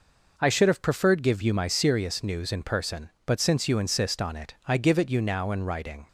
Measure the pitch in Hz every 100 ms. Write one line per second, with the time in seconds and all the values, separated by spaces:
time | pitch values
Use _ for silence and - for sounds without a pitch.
0 | _ _ _ _ 147 - 196 175 - 139
1 | 190 185 127 104 110 101 90 - 151 117
2 | 90 - 107 87 87 95 - 101 - 82
3 | 76 _ - 117 - 151 - 117 98 -
4 | 98 - 87 78 76 - - 127 151 165
5 | 147 127 107 95 92 101 92 82 80 71
6 | 73